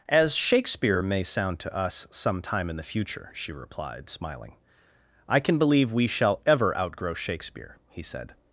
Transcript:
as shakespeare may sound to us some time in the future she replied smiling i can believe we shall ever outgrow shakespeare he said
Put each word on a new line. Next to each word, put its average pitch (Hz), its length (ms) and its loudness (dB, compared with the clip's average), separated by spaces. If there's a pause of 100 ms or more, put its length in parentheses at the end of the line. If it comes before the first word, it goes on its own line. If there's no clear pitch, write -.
as 156 260 4
shakespeare - 640 2
may 95 240 0
sound 95 360 -2
to - 160 -8
us 92 340 -4
some 92 320 -2
time 90 280 -4
in 80 60 -6
the 80 80 -8
future - 500 -6
she - 180 -10
replied 69 580 -10
smiling 62 460 -10 (720)
i 135 120 4
can 160 180 2
believe 143 360 4
we 120 140 4
shall 104 380 2
ever 123 320 4
outgrow 87 360 -4
shakespeare - 640 -8 (120)
he - 120 -12
said 64 320 -10 (200)